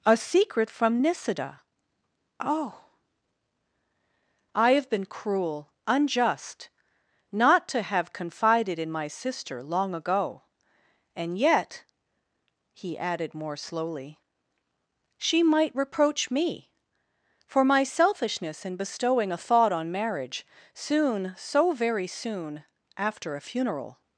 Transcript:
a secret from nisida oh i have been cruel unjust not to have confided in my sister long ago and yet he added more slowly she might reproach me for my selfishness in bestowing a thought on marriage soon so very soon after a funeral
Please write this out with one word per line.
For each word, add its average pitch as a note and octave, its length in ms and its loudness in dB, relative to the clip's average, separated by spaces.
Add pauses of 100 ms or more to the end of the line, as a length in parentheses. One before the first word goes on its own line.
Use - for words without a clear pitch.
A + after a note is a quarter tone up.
a A3+ 140 6
secret C#4+ 540 2
from A#3 320 0
nisida F3+ 580 -2 (800)
oh D4 460 -4 (1700)
i A3+ 160 4
have C#4 180 4
been G3 160 0
cruel F3 680 -4 (180)
unjust B3 800 0 (640)
not B3+ 340 4
to A#3+ 140 -2
have F3+ 320 -2
confided F#3+ 680 0
in D#3+ 140 -4
my D#3 160 -4
sister D3+ 520 -8
long F3+ 320 -2
ago F3 500 -2 (760)
and E3+ 200 -4
yet A3+ 460 0 (920)
he E3+ 240 -8
added E3+ 380 -4
more D#3 220 -6
slowly D#3+ 640 -8 (960)
she - 260 0
might D#4 320 4
reproach D4 560 0
me C4 400 -2 (760)
for C4+ 200 2
my C4+ 180 4
selfishness C4 840 0
in F#3 120 -6
bestowing G#3+ 560 0
a E3+ 100 -8
thought A#3 300 4
on E3 180 -4
marriage F#3 560 -6 (260)
soon G3 640 0
so E4 360 2
very A3+ 340 -2
soon D#3+ 560 -8 (340)
after G3 380 -6
a C#3+ 60 -8
funeral D3+ 580 -6 (180)